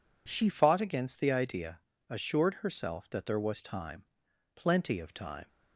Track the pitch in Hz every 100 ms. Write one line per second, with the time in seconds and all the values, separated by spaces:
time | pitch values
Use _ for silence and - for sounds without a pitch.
0 | _ _ - - 214 - 151 180 208 135
1 | 131 - 139 131 127 92 82 82 _ _
2 | _ 117 - 151 175 - 202 - 85 85
3 | - 104 - 107 107 104 - 101 80 73
4 | _ _ _ _ _ - 170 180 - 98
5 | 80 - 82 73 - _ _